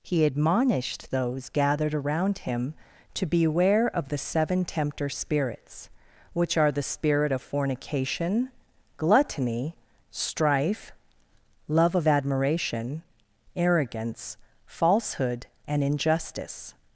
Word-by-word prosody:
He 165 -4 +2
admonished 155 - +1
those 130 0 -2
gathered 145 +1 +1
around 155 +7 0
him 125 +3 -3 0.4
to 190 - -1
beware 175 +7 +3
of 165 -6 -2
the 145 - -2
seven 165 +5 0
tempter 145 -3 -3
spirits, 140 -3 -4 0.4
which 175 0 0
are 150 -1 +5
the 145 0 -3
spirit 150 0 +1
of 130 -1 0
fornication, 145 - -2 0.5
gluttony, 155 - +2 0.3
strife, 150 +6 0 0.7
love 165 +3 +4
of 170 -3 +2
admiration, 140 -1 +1 0.5
arrogance, 140 -11 -1 0.3
falsehood, 140 - 0 0.2
and 145 -1 0
injustice. 155 +3 -2
150 Hz, 100 wpm, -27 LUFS, 135-170 Hz, 0.7 s, are